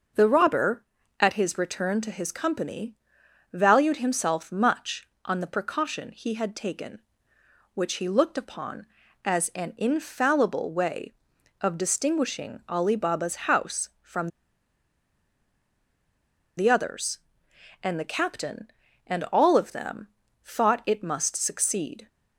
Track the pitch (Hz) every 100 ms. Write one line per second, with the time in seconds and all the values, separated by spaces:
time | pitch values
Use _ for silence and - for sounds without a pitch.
0 | _ - 214 294 339 131 156 233 _ _
1 | _ _ 196 214 185 - 175 - 185 214
2 | 220 196 170 - 320 311 - - 233 _
3 | _ _ _ _ _ 180 196 226 302 294
4 | 254 254 170 160 - 185 240 - - -
5 | _ _ - 185 175 208 196 - 311 -
6 | - - 233 220 214 214 202 160 160 -
7 | _ _ _ _ _ _ _ - 180 -
8 | 185 202 330 - - - 135 - - _
9 | _ _ 196 175 170 185 175 - 226 311
10 | - - 254 302 220 - - 165 175 -
11 | - _ _ _ _ _ 196 165 185 -
12 | 285 320 254 - - - - 175 180 226
13 | 170 170 175 - - 254 - - - _
14 | _ 175 170 _ _ _ _ _ _ _
15 | _ _ _ _ _ _ _ _ _ _
16 | _ _ _ _ _ - 202 247 - -
17 | - - _ _ _ _ - - 185 165
18 | 160 - 359 - 147 - - _ _ _
19 | _ 180 - 202 330 285 - - - -
20 | - _ _ _ - - 226 - - 208
21 | 170 147 - - - - - 202 156 -
22 | - _ _